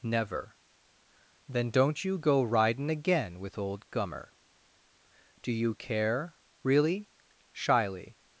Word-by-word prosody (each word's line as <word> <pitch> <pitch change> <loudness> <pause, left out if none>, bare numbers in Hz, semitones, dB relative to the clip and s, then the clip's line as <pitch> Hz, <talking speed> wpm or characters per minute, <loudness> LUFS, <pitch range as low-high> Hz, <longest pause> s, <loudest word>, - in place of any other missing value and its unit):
"Never." 115 -2 -2 0.9
"Then 120 -2 -1
don't 135 - +3
you 190 0 -1
go 150 -5 +4
ridin' 115 +4 +2
again 150 - 0
with 95 +2 -10
old 100 -1 -5
gummer." - - -5 1.1
"Do - - -2
you 115 -1 0
care, 120 +8 -1 0.3
really?" 155 +9 +3 0.4
shyly. 95 -6 0
120 Hz, 105 wpm, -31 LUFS, 110-150 Hz, 1.1 s, go